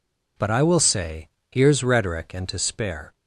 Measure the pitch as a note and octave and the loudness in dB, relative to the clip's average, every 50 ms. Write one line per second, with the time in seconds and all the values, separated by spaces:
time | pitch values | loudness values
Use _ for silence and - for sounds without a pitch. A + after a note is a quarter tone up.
0 | _ _ _ _ _ _ _ _ A2+ G2+ A2 B2+ D3 E3+ F3 D#3+ - - - G#2 | _ _ _ _ _ _ _ _ -4 -2 0 2 2 2 2 4 2 2 0 0
1 | E2+ E2 D#2+ D#2+ - _ _ _ _ _ - B2 C3 D3 D3 B2 B2+ B2 B2 A#2+ | -4 -6 -8 -12 -14 _ _ _ _ _ 0 4 4 4 4 4 2 2 2 2
2 | G#2+ F#2 E2+ D#2+ - - - F#2 F#2 - - F#2 - - - - A2+ G2 E2+ E2+ | 2 0 -6 -6 -8 -10 -10 -10 -8 -8 -6 -6 -6 -6 -6 -6 -8 -6 -6 -10
3 | - - _ _ _ | -14 -18 _ _ _